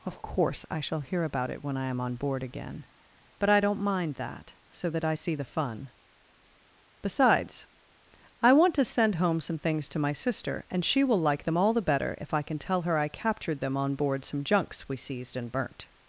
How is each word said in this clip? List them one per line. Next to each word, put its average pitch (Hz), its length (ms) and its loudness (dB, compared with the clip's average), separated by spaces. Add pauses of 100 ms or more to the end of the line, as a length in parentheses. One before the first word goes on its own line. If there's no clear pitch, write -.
Of - 160 -8
course - 500 0
I 156 100 -2
shall 151 200 -4
hear 170 220 -2
about 131 280 -2
it - 120 -8
when 139 140 -2
I 131 100 -2
am 123 140 -2
on 123 140 -4
board 135 260 -2
again; 131 460 -10 (520)
but 202 100 2
I 208 100 6
don't 202 200 0
mind 185 360 -2
that - 380 -10 (180)
so - 180 -4
that 160 160 -2
I 156 80 2
see 156 240 -2
the 139 80 -4
fun. 127 460 -4 (1120)
Besides, 196 640 2 (720)
I 254 120 8
want 320 220 6
to 262 100 2
send 220 300 2
home 165 260 2
some 160 160 -2
things 156 320 0
to 165 100 -2
my 147 140 0
sister, - 560 -2
and 180 160 0
she 277 180 4
will 240 160 4
like 147 240 2
them 165 140 0
all 214 160 4
the 226 80 2
better 139 400 0
if - 120 -6
I 151 80 0
can 156 160 -6
tell 185 260 -2
her 165 140 2
I 151 120 0
captured 170 500 -2
them 135 160 -2
on 139 200 0
board 139 280 0
some 143 220 -4
junks - 420 0
we 135 80 -4
seized 127 400 -6
and 120 160 -6
burnt." - 380 -6 (180)